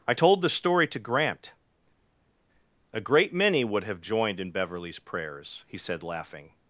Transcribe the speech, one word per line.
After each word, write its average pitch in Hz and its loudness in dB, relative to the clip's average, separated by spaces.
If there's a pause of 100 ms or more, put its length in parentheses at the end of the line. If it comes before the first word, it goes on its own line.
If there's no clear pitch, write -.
I 120 2
told 180 6
the 170 2
story 175 2
to - -8
Grant. 117 -2 (1400)
"A 113 -6
great 139 4
many 180 2
would 104 0
have 95 -6
joined 104 0
in 92 -6
Beverly's 87 -4
prayers," 76 -10
he 95 -14
said, 87 -6
laughing. 82 -10 (140)